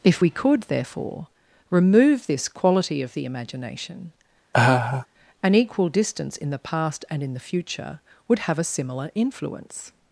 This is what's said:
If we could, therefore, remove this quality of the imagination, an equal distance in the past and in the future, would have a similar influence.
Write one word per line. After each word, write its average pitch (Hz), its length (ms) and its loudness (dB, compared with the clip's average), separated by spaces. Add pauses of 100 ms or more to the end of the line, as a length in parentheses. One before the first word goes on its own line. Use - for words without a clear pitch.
If 185 200 6
we 170 100 4
could, 269 320 2
therefore, - 640 -6 (440)
remove 220 580 6
this 143 220 -2
quality 180 520 2
of 127 140 -8
the 143 100 -6
imagination, 127 880 -10 (1300)
an 190 120 4
equal 214 340 2
distance 151 480 -2
in 143 140 -6
the 139 80 -6
past 160 520 -4
and 147 120 -4
in 131 120 -6
the 127 120 -12
future, 160 540 -8 (260)
would 240 140 2
have 160 180 -2
a 170 60 -2
similar 131 500 -6
influence. - 760 -6 (180)